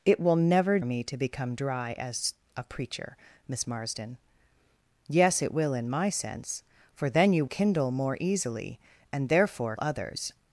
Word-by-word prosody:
"It 200 - +6
will 170 -1 +5
never 185 +4 +5
me 120 -1 -3
to 120 +3 -7
become 130 -1 -3
dry 125 -2 -3
as 120 -3 -2 0.2
a - - -6
preacher, - - -9 0.3
Miss 130 -3 -3
Marsden." 115 0 -6 0.9
"Yes, 180 +3 +5
it - - -2
will 155 -3 +1
in 120 -1 -3
my 165 +10 +1
sense, - - -4 0.3
for 145 - -2
then 180 +7 +6
you 155 -4 +3
kindle 155 -3 +1
more 135 0 -1
easily, 170 - -2 0.3
and 140 -2 -2
therefore 155 - +3
others. 150 - -4
140 Hz, 155 wpm, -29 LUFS, 125-175 Hz, 0.9 s, It